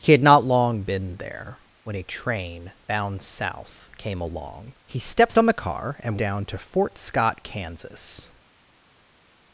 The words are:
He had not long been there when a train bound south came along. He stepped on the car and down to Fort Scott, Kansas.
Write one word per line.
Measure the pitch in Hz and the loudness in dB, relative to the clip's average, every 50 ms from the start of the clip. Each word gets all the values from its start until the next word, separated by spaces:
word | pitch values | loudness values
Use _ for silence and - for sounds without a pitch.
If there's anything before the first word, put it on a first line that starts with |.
| - | 8
He | - 151 | 6 6
had | 127 135 | 8 10
not | 147 143 147 - | 8 8 8 8
long | 131 127 123 120 120 117 107 | 4 2 4 4 2 0 -2
been | 95 101 98 95 95 95 90 | -2 -4 -4 -4 -4 -6 -8
there | - - - - - - - 127 - _ _ _ _ _ | -10 -12 -12 -12 -12 -12 -14 -14 -18 _ _ _ _ _
when | 110 101 | -8 -8
a | 95 | -8
train | 92 - - - - 127 117 101 92 85 85 85 85 92 - _ _ | -8 -8 -12 -6 -4 -4 -4 -4 -6 -8 -10 -12 -14 -16 -18 _ _
bound | - 107 107 101 101 98 95 | -4 -2 -2 -2 -4 -4 -2
south | - - - - 107 92 - - - - - - - - - - | 0 0 2 2 0 -2 -6 -8 -14 -18 -18 -20 -20 -20 -20 -10
came | - 110 98 87 | -8 -8 -6 -6
along. | 87 80 82 82 71 - - - 104 127 - _ _ | -6 -6 -6 -8 -10 -12 -14 -14 -16 -18 -20 _ _
He | - - | -10 -4
stepped | 127 - - - - 233 - - | 0 0 2 6 4 4 6 6
on | 226 226 | 4 4
the | 226 220 | 4 2
car | - - 90 - - - 120 147 - | 0 -4 -6 -6 -4 -6 -8 -8 -6
and | - 117 104 | -6 -4 -2
down | 95 110 101 98 104 101 | -2 -2 -2 -2 -4 -6
to | - - 92 | -6 -8 -12
Fort | - - - 185 196 - - - | -12 -4 0 0 0 0 2 0
Scott, | - - - 131 113 113 - - _ | 0 2 2 2 2 2 0 -2 _
Kansas. | - - 104 92 82 85 87 - - - - - - - - - - - _ _ _ _ _ _ _ _ _ _ _ _ _ _ _ _ _ _ _ _ _ _ _ | -12 -10 -10 -10 -8 -8 -10 -10 -10 -8 -4 -2 -2 -2 -2 -4 -10 -16 _ _ _ _ _ _ _ _ _ _ _ _ _ _ _ _ _ _ _ _ _ _ _